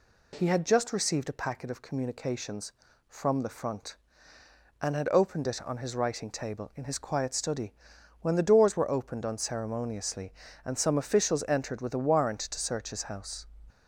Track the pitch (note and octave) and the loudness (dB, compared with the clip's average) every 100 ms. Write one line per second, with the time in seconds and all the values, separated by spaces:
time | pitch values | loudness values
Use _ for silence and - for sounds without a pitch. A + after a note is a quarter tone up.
0 | _ _ _ - F3 F3+ E3 A3+ A#3 G#3 | _ _ _ 0 2 4 4 4 4 -2
1 | - D#3 C3+ - C3+ B2 B2 B2 - C#3 | 0 0 -2 -4 -6 -4 -8 -8 -4 -2
2 | B2 A#2+ C#3 B2 - G#2 - _ _ _ | -2 -2 -4 -4 -4 -8 -10 _ _ _
3 | _ - C#3+ C3+ A2+ - A#2+ G#2 - - | _ -2 2 2 0 -4 -6 -6 -10 -16
4 | _ _ - - - - _ _ D3 D3 | _ _ -20 -20 -20 -20 _ _ -2 -2
5 | D3 F#3 F#3+ E3 B2+ A#2 - B2 B2+ B2 | 4 4 4 0 -2 -4 -6 -6 -4 0
6 | A#2+ - A2 - A2+ G#2+ G#2 - B2+ C#3 | 0 0 -8 -6 -6 -6 -8 -10 -8 -8
7 | - D3 C3 - - C#3 G#2+ _ - - | -2 0 0 -2 -4 -4 -6 _ -20 -20
8 | - - E3 E3+ E3+ A3 G#3 F3+ - C3+ | -20 -6 0 2 8 8 8 6 0 0
9 | - A#2 A2+ A2 - A#2 A2 A#2 A#2+ G#2+ | -2 -4 -4 -4 -4 -4 -2 -2 -4 -4
10 | - - F#2+ - - - B2+ C3 E3 D3 | -6 -6 -10 -12 -20 -12 -6 0 2 2
11 | - G#3 - D3+ - C#3+ - B2 B2 B2+ | 4 2 4 0 2 0 0 -6 -4 0
12 | C3+ D#3 B2 G#2+ - - - A#2 - G#2+ | 4 4 4 -2 -8 -6 -2 -4 -4 -8
13 | - G2+ - - - - - - | -8 -8 -8 -12 -14 -20 -20 -20